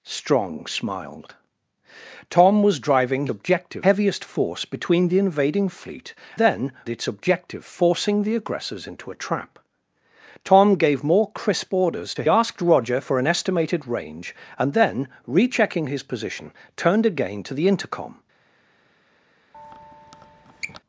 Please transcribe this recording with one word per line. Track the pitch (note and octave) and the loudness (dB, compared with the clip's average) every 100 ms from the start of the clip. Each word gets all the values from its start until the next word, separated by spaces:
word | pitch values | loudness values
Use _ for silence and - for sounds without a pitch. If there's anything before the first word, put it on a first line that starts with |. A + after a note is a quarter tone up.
Strong | - - - C3+ F#2+ D#2 | -14 -14 0 0 0 -10
smiled. | - - G#2+ F#2+ D2 D#2 - - _ _ _ _ _ - - - - | -10 -8 -6 -6 -10 -14 -20 -20 _ _ _ _ _ -20 -20 -20 0
Tom | F3 F#3 G#3 | 6 6 6
was | G3+ D3+ | 4 2
driving | C3 C3 B2+ C3 C#3 | 2 2 2 0 -2
objective | G#2 - F3 _ - | -4 0 -2 _ 0
heaviest | F#3 G3+ G3+ - | 2 2 0 -2
force | - - G2+ F2 | -8 -4 -4 -4
between | - C3 - F3 F3+ | -10 -10 0 2 2
the | F#3 | 2
invading | G3 D3 C#3+ G3 G3 | 0 0 0 0 -2
fleet | - - - - - - - | -6 -16 -14 -16 -20 -18 0
then | A3 A2 C3 - - | 0 2 -6 -8 -10
its | A2+ - | -6 -6
objective | G#2 - E3+ - - | -4 -2 -2 -4 -14
forcing | - - F3 E3+ - G#3 | -14 0 2 2 0 0
the | G#3 | 0
aggressors | A3+ A3 G#2+ - G2+ F2 | -4 -4 -8 -8 -10 -12
into | F2+ - | -14 -14
a | |
trap. | - - D3 - _ _ _ _ _ _ _ - - | -12 -6 -6 -8 _ _ _ _ _ _ _ -20 -20
Tom | - G3 G#3 | 4 6 6
gave | F3+ D3+ C3+ | 4 2 2
more | D3 F#3 A3 | 2 2 2
crisp | - - - - | -4 -2 -2 -2
orders | F#3 F3+ G#2 F2+ | 0 0 -2 -8
to | - B2 | -2 2
asked | G3+ A3+ - | 2 0 -2
Roger | F3 D3+ A2+ B2 | 4 4 4 -4
for | - C3 | 0 0
an | C3+ | 0
estimated | F3 - F3+ D#3+ E3 B2 | 0 -2 -2 -2 -4 -4
range, | A2+ D#2 D#2 F2+ - - - | -6 -6 -14 -16 -18 -20 -4
and | C3+ | 0
then, | D#3+ F3+ G2 C3+ - - | 2 0 0 -6 -10 -2
rechecking | D3 B3 - G#3 F3 D3 | 2 2 0 0 0 -4
his | C#3 | -6
position, | - A#2 G#2+ - D#2 - - - | -8 -8 -8 -10 -16 -20 -20 -2
turned | E3 G#3 A3 | 2 2 0
again | D3+ F#2+ G#2 | -2 -6 -6
to | F#2 | -10
the | C3+ F3+ | -2 0
intercom. | F#3+ - - C2 - _ _ _ _ _ _ _ _ _ _ _ _ _ A5+ A5+ A5+ A5+ A5+ - - - _ _ _ - - | 0 -4 -12 -12 -16 _ _ _ _ _ _ _ _ _ _ _ _ _ -20 -20 -20 -20 -20 -20 -20 -20 _ _ _ -16 -16